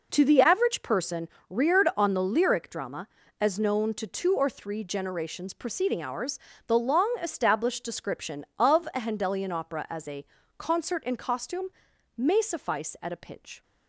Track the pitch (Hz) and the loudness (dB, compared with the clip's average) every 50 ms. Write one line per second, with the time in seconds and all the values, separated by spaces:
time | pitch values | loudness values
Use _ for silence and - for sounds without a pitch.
0 | _ _ - - 285 240 302 277 - 214 240 415 466 480 - - - - 226 190 | _ _ 4 4 6 8 8 6 8 6 6 6 4 4 4 2 0 0 0 0
1 | 165 - 175 165 165 - _ _ _ _ 185 208 285 330 359 381 392 - - 208 | 0 -2 -4 -6 -6 -8 _ _ _ _ -2 0 2 4 4 4 4 4 2 2
2 | 202 202 190 185 185 190 220 302 381 339 226 170 - - - 165 135 123 131 151 | 2 2 2 2 0 2 2 2 4 4 2 0 -2 -6 -8 -8 -8 -6 -8 -10
3 | 196 _ _ _ _ _ _ _ 208 208 180 196 214 202 208 208 214 220 214 - | -12 _ _ _ _ _ _ _ -2 0 0 0 0 0 2 2 0 -2 -2 -4
4 | 226 - - - - 359 392 - 269 269 - - - 202 202 220 214 175 - 196 | -8 -10 -8 -2 0 0 2 2 0 0 -2 -6 -8 -8 -6 -6 -6 -4 -4 -4
5 | 190 190 185 170 160 160 - - 180 190 - _ - 233 - - 370 392 240 170 | -4 -4 -4 -4 -6 -6 -8 -10 -10 -10 -10 _ -8 -8 -4 -2 0 0 0 -2
6 | 151 131 127 156 226 285 - - - - - - _ - 226 233 233 247 285 339 | -4 -6 -6 -6 -6 -6 -8 -10 -16 -20 -20 -20 _ 0 0 2 2 2 2 2
7 | 392 466 480 - - 320 - - 240 208 214 214 226 247 240 - - 240 214 - | 2 2 0 -4 -4 -8 -4 0 2 2 4 4 0 -4 -4 -4 -8 -10 -10 -6
8 | _ 196 185 - - - 147 147 - _ _ - 220 269 302 330 254 - - 254 | _ -6 -6 -6 -6 -10 -10 -10 -12 _ _ 2 4 4 4 4 2 -2 -6 -6
9 | 214 233 214 196 196 185 196 190 190 190 175 165 160 _ 165 156 - - - 160 | -4 -4 -4 -2 -2 -2 -2 -2 -4 -4 -4 -6 -6 _ -6 -8 -6 -6 -8 -8
10 | - 147 143 139 - _ _ _ _ _ _ _ - - 330 339 - - 359 330 | -8 -8 -10 -10 -12 _ _ _ _ _ _ _ -2 -2 -2 0 0 -2 -6 -4
11 | - 254 254 - - - 240 254 - - 359 370 381 381 _ _ _ _ _ _ | -2 -4 -6 -4 -2 -4 -4 -4 -4 -8 -6 -6 -6 -8 _ _ _ _ _ _
12 | _ _ _ - 240 294 381 440 427 - - 294 _ - 156 143 160 - - - | _ _ _ 0 2 2 4 2 2 0 -6 -6 _ -4 -4 -4 -6 -10 -12 -8
13 | - 175 175 - - - - - _ - - - _ _ _ _ _ | -8 -8 -8 -8 -12 -16 -16 -16 _ -20 -20 -20 _ _ _ _ _